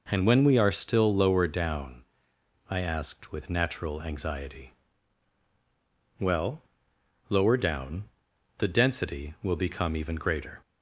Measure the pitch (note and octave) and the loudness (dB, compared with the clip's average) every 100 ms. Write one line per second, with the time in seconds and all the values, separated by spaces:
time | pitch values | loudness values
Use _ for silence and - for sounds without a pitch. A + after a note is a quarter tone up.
0 | - G2 F#2+ B2 C#3+ B2+ G#2 - - A2+ | -2 2 4 6 6 6 4 2 0 2
1 | A2 G2 F#2+ F#2 E2+ E2+ E2+ D2+ C2+ B1 | 4 4 4 4 2 0 -2 -2 -6 -14
2 | _ _ _ _ _ _ _ F#2+ F2 D#2+ | _ _ _ _ _ _ _ -4 -2 -4
3 | D2+ - - D#2 - F2 E2+ - E2 D2+ | -6 -12 -12 -12 -4 -2 -2 -2 -6 -6
4 | D#2+ D2 D#2+ C#2+ C#2 - - _ _ _ | -8 -6 -6 -6 -10 -14 -20 _ _ _
5 | _ _ _ _ _ _ _ _ _ _ | _ _ _ _ _ _ _ _ _ _
6 | _ _ F#2+ E2+ F2+ D#3 _ _ _ _ | _ _ 0 2 0 -6 _ _ _ _
7 | _ _ _ G2 G2+ B2 F#2+ D2 C2+ F2 | _ _ _ 2 4 4 0 -2 -6 -8
8 | G#2 _ _ _ _ - G2+ G2 C3 C3 | -10 _ _ _ _ -4 0 4 2 2
9 | F2 D2 D2+ - G2 E2 F2+ - E2+ D#2+ | -6 -6 -10 -6 -2 0 -2 0 -2 0
10 | D#2 D#2+ F#2 D#2 - - _ _ | -4 -4 -2 -2 -6 -18 _ _